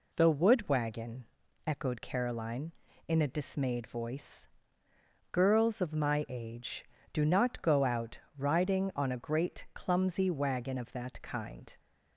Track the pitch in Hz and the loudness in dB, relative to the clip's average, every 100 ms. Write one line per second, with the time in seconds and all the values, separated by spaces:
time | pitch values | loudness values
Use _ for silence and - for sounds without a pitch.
0 | _ - 165 143 180 247 196 131 117 107 | _ 4 4 6 4 4 4 0 0 -4
1 | 117 127 - _ _ _ - 143 131 123 | -8 -10 -12 _ _ _ -4 -2 -2 -4
2 | - 127 123 117 113 120 160 - _ - | -4 -2 -2 -2 -4 -4 -6 -10 _ -20
3 | - 165 147 151 - - 135 120 117 120 | 0 2 2 0 -4 -2 0 -2 -4 -6
4 | 117 139 - - - - _ _ _ _ | -4 -6 -8 -8 -14 -20 _ _ _ _
5 | _ _ _ 180 190 220 226 220 160 151 | _ _ _ 2 4 4 2 0 -2 0
6 | 147 147 - 123 113 117 120 - - - | 0 0 -2 -6 -6 -8 -10 -10 -14 -20
7 | - 156 151 180 247 - - 143 131 120 | -6 0 4 4 2 0 2 4 4 0
8 | 117 - - 139 143 165 185 190 190 - | -4 -12 -18 -4 0 2 2 0 0 -2
9 | 135 127 - 156 170 - - - - 180 | -2 -2 0 0 0 -4 -14 -8 0 2
10 | 185 185 190 143 139 127 123 131 120 123 | 2 2 0 0 0 -2 -2 -4 -4 -6
11 | 123 - - 120 110 117 127 - _ _ | -6 -8 -6 -6 -6 -10 -14 -18 _ _
12 | _ | _